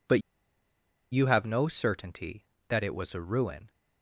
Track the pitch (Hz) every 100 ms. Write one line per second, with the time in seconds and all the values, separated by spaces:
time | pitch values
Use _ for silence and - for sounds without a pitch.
0 | _ - - _ _ _ _ _ _ _
1 | _ 127 131 113 110 113 156 - 117 98
2 | 90 - 82 101 _ _ _ 113 101 95
3 | 90 92 85 120 110 82 110 _ _ _